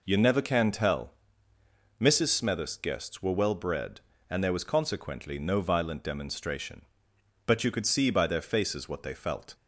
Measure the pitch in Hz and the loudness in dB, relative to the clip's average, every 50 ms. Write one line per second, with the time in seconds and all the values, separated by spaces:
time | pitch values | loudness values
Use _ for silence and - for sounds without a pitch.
0 | _ 92 95 98 110 123 127 139 131 - 139 120 113 107 101 - 110 101 82 65 | _ 2 4 6 6 6 6 4 2 2 2 4 4 4 2 2 2 2 2 2
1 | 60 - _ _ _ _ _ _ _ _ _ _ _ _ _ _ _ _ _ _ | -2 -10 _ _ _ _ _ _ _ _ _ _ _ _ _ _ _ _ _ _
2 | 107 143 147 - 170 139 - - 120 110 92 80 78 - - - - 85 67 57 | 4 4 4 4 0 0 -2 0 0 0 0 0 -2 -6 -8 -6 -4 -4 -4 -4
3 | - - - - - 95 92 92 104 104 107 85 90 90 85 73 55 50 - - | -8 -14 -12 -4 -2 0 2 2 2 2 0 0 -2 -2 -2 -2 -4 -6 -12 -18
4 | _ _ _ _ _ _ 90 92 95 92 90 87 - - - 156 156 - 107 - | _ _ _ _ _ _ -4 -2 0 0 0 -2 -2 0 0 0 0 0 -6 -6
5 | - - 69 60 - 73 71 71 73 87 98 101 90 92 87 85 85 80 78 71 | -6 -10 -10 -10 -8 -8 -8 -4 -2 0 0 0 2 2 2 2 0 -2 -6 -6
6 | - 80 76 71 71 73 - - - 82 73 69 - - - - - _ _ _ | -6 -6 -6 -6 -6 -8 -10 -8 -6 -6 -6 -6 -8 -12 -14 -16 -20 _ _ _
7 | _ _ _ _ _ _ _ _ _ - 113 110 - 123 - 117 104 - - 143 | _ _ _ _ _ _ _ _ _ 0 0 2 2 -2 0 0 -2 0 0 2
8 | 135 127 98 98 85 82 87 80 - - - 110 98 - - 71 65 - 76 - | 2 2 4 2 2 2 0 -2 -2 0 0 0 0 0 -4 -8 -8 -8 -10 -8
9 | - 69 67 - - 85 69 - - - - _ _ | -8 -10 -10 -6 -6 -6 -6 -6 -8 -16 -20 _ _